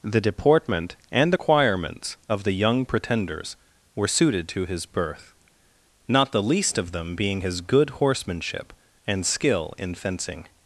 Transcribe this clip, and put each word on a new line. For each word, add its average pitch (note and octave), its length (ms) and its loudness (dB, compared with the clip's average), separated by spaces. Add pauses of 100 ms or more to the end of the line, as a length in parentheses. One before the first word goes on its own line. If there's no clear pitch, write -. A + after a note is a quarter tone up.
The A2 180 2
deportment G#2 720 2 (160)
and D#3 220 4
acquirements C3 840 0 (120)
of G2+ 140 -2
the G2 100 0
young A2+ 320 2
pretenders G#2 720 -2 (380)
were G#2 120 0
suited G2+ 420 2
to F#2+ 160 -2
his E2+ 200 -6
birth, - 480 -6 (760)
not C3+ 240 4
the G#2+ 120 2
least E3+ 340 0
of F2+ 140 -4
them E2+ 240 -6
being G2 260 -2
his F2+ 220 -4
good C#3 300 2
horsemanship - 840 -4 (340)
and G2+ 180 0
skill G2+ 540 0
in F2+ 160 -4
fencing. F2 520 -6 (180)